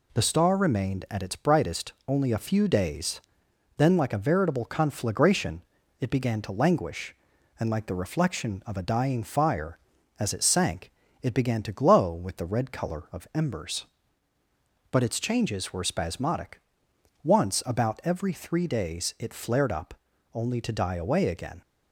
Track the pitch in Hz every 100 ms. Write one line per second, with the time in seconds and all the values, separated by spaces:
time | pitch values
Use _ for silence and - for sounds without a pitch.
0 | _ - - 160 175 190 190 104 95 95
1 | - 104 92 - - 156 95 82 - _
2 | - 139 135 110 - 196 208 110 87 76
3 | - - _ _ _ _ _ - 156 185
4 | 131 107 113 180 180 135 113 - 156 -
5 | 120 104 160 196 - 82 _ _ _ _
6 | 127 139 127 110 104 98 156 175 82 -
7 | - _ _ _ _ _ 113 110 - 90
8 | 90 - 180 - 120 95 - 98 87 113
9 | 135 123 98 - 156 98 78 - _ _
10 | _ _ 104 - - 175 156 82 - _
11 | _ _ 127 110 123 113 101 95 143 202
12 | 92 85 90 - 87 110 127 - - 78
13 | - - - 156 156 78 - - - _
14 | _ _ _ _ _ _ _ _ _ 131
15 | 120 - - 247 214 101 - 92 90 -
16 | 82 - 139 - - - _ _ _ _
17 | _ _ 147 208 110 - - 123 113 110
18 | 165 180 196 160 - 170 175 120 85 85
19 | - - 113 - - 120 135 78 - -
20 | _ _ _ 117 120 123 - 110 90 90
21 | 85 165 139 82 76 80 _ _ _